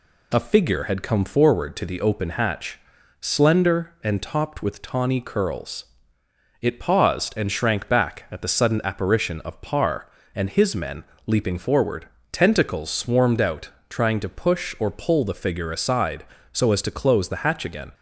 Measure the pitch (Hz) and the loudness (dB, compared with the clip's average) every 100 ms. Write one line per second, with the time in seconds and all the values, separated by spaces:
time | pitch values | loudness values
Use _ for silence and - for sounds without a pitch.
0 | _ _ _ 120 - 214 156 78 76 98 | _ _ _ -2 4 4 4 -2 -2 -4
1 | - 110 92 139 151 95 73 - 87 90 | 0 0 2 4 6 4 -2 -6 -6 -2
2 | 107 101 85 85 110 80 - - _ _ | 0 0 -4 -2 -4 -4 -10 -14 _ _
3 | _ _ - - 147 180 175 170 165 _ | _ _ -6 2 4 6 4 0 -4 _
4 | 107 101 - 151 151 - 101 - - 127 | -2 -2 -2 -4 -4 -4 -6 -6 -6 -2
5 | 127 127 120 107 92 69 - - - _ | 0 -2 -2 -2 -2 -4 -8 -14 -16 _
6 | _ _ _ _ _ _ 120 - - 190 | _ _ _ _ _ _ -4 -2 0 4
7 | 113 64 - - 104 - 117 104 - 120 | 4 2 -6 -4 -4 0 0 0 2 0
8 | 76 - - 95 92 - 117 110 95 - | 0 -6 -14 -8 -6 0 2 2 -2 -2
9 | 95 110 - 80 82 - - 143 98 - | 2 2 0 -6 -8 -10 -4 0 0 -2
10 | - _ _ 104 98 - 202 98 71 71 | -10 _ _ -4 0 2 2 0 -6 -10
11 | - _ - 110 95 87 - 143 90 76 | -14 _ 0 0 0 -4 0 2 0 -4
12 | - _ _ - 190 220 - 82 80 - | -14 _ _ 2 4 4 2 -2 -6 -6
13 | - 123 123 117 98 78 - _ _ - | 0 2 4 2 0 -2 -12 _ _ -2
14 | 113 110 98 - 175 180 - - 107 - | 0 0 -4 -2 0 0 -4 -4 -4 -2
15 | - 165 101 87 98 87 82 80 - 123 | 0 2 0 -2 -4 -4 -4 -4 -2 0
16 | 90 76 - - _ - 127 104 - - | 0 -4 -14 -20 _ 0 2 2 0 0
17 | 135 113 90 - 151 165 85 82 65 - | 4 4 2 -2 -4 -4 -8 -10 -14 -16